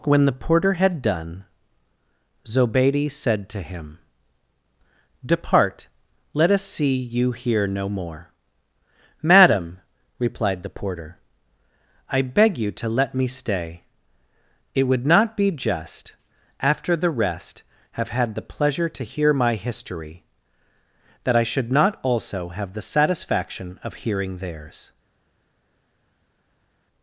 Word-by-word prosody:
When 145 -1 +5
the 140 - +4
porter 165 +10 +2
had 185 -6 +1
done, 90 -2 -3 1.0
Zobeide 130 +5 +2
said 115 -9 -1
to 100 - -7
him, 85 -3 -12 1.2
"Depart, - - +2 0.4
let 160 +4 +4
us 200 -1 +3
see 145 -8 +1
you 125 0 -1
here 115 -4 0
no 100 0 -3
more." 85 -5 -7 0.9
"Madam," 150 - +7 0.4
replied 100 -6 -2
the - - -8
porter, 90 -4 -8 0.9
"I 135 0 +1
beg 195 - +3
you 105 -3 -2
to 115 +1 -5
let 130 +3 0
me 130 0 0
stay; 95 -10 -4 0.9
it 135 - +3
would 130 -1 0
not 210 +9 +5
be 200 -1 +3
just, 105 - -5 0.5
after 150 +5 +2
the 170 +1 0
rest 95 - -3 0.3
have - - -4
had 120 -2 -1
the - - -6
pleasure 150 +3 -1
to 135 - -7
hear 150 +6 +2
my 125 -4 +2
history, 90 -7 -6 1.0
that 125 - +2
I 120 - +5
should 120 +1 -2
not 155 +10 +3
also 110 -8 -2
have 95 +1 -7
the 110 0 -4
satisfaction 150 - 0
of - - -9
hearing 100 -4 -3
theirs." 80 -5 -10
120 Hz, 120 wpm, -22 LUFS, 95-145 Hz, 1.2 s, Madam